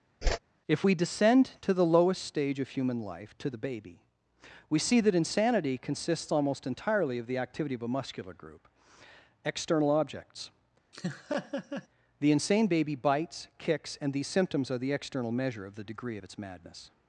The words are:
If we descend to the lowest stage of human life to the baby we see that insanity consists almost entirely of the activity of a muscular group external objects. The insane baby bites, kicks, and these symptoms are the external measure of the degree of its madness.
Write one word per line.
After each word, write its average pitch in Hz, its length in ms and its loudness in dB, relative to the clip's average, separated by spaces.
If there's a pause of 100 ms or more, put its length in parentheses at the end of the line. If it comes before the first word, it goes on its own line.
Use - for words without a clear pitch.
(680)
If 156 200 2
we 196 100 6
descend 214 580 4 (100)
to 196 120 0
the 180 100 6
lowest 175 400 6
stage 139 360 -2
of 127 80 -2
human 127 340 -2
life 95 360 -12
to 147 120 -4
the 120 80 -10
baby 107 400 -10 (720)
we 156 80 4
see 240 220 4
that 202 140 4
insanity 175 640 2
consists - 560 -4
almost 143 340 0
entirely 143 520 -2
of 117 80 -8
the 127 100 -4
activity 131 380 -4
of 113 80 -8
a 117 60 -6
muscular 120 440 -6
group 78 360 -20 (760)
external 151 460 2
objects. 143 600 -2 (1700)
The 147 120 4
insane 202 360 4
baby 156 280 0
bites, 143 540 -2 (100)
kicks, - 380 -4
and 139 160 -4
these 139 160 -4
symptoms 165 420 0
are 127 60 -2
the 131 160 -2
external 123 400 -4
measure 120 320 -4
of 101 100 -14
the 107 80 -12
degree 110 340 -10
of 98 100 -12
its - 120 -18
madness. 87 540 -14 (180)